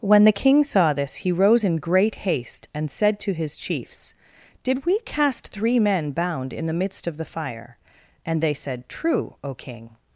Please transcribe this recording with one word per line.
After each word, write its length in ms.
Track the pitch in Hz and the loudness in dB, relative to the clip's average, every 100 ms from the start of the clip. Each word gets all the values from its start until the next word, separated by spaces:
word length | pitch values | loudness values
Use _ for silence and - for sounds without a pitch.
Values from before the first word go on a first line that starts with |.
When 220 | 196 208 | 6 6
the 80 | 214 | 6
king 320 | 208 269 285 | 6 4 4
saw 300 | 285 202 165 | 4 4 2
this 240 | 143 139 - | 2 -2 -2
he 140 | 185 | 0
rose 320 | 175 196 233 | 2 4 4
in 140 | 202 165 | 2 0
great 380 | 165 185 214 | 2 2 2
haste 520 | - 196 147 117 - - | -2 -4 -2 -4 -12 -10
and 160 | 151 156 | -6 -2
said 300 | - 208 208 | 2 0 0
to 140 | - | -4
his 220 | 165 156 | -2 -4
chiefs, 600 | - - 151 113 - - - _ _ _ _ | -4 -4 -6 -6 -10 -12 -14 _ _ _ _
Did 240 | - 269 330 | -2 -2 0
we 120 | 415 | -2
cast 440 | - - 294 247 - | -2 -2 0 -2 -6
three 280 | 202 226 247 | -4 0 2
men 320 | 208 185 151 | 2 0 -2
bound 440 | 143 180 147 131 | -4 -4 -4 -6
in 120 | 92 | -4
the 80 | 165 | -4
midst 320 | 165 190 - | -2 -2 -4
of 120 | - 151 | -6 -6
the 80 | |
fire? 520 | 160 165 147 113 120 - _ _ _ _ | -8 -6 -8 -8 -14 -20 _ _ _ _
And 160 | - 165 | -4 0
they 140 | 151 | 0
said, 340 | 147 143 127 - | 0 -2 -6 -10
True, 460 | - 330 233 113 - | -4 0 0 -2 -8
O 100 | 139 | -10
king. 380 | 131 - 117 113 113 _ | -10 -12 -12 -16 _ _